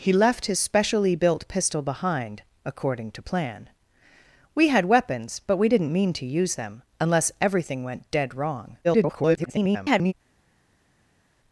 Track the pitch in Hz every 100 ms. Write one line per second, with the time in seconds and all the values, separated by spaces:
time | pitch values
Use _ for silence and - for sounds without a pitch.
0 | 196 185 220 247 - 185 - 208 208 220
1 | 196 170 175 160 - 190 - 156 139 135
2 | 180 151 110 107 _ _ 139 - 139 120
3 | 113 - - 180 139 104 - _ _ _
4 | _ _ _ _ _ - 320 247 175 240
5 | - 123 117 - - 190 220 233 151 175
6 | 196 - 127 151 180 - 107 110 _ _
7 | 165 165 - - 202 185 - 131 127 123
8 | - 156 135 123 151 127 - 117 170 156
9 | 151 - 156 165 160 208 190 101 98 214
10 | 180 - _ _ _ _ _ _ _ _
11 | _ _ _ _ _